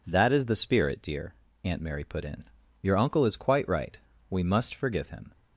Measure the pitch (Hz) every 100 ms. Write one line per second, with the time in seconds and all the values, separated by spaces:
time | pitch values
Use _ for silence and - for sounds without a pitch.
0 | - 90 117 143 123 110 - 123 73 65
1 | - 73 73 - _ _ 92 85 80 73
2 | 73 80 73 80 - - _ _ 95 98
3 | 139 160 120 - - 139 - 82 60 -
4 | _ _ _ 92 87 104 123 - 135 90
5 | - 57 - _ _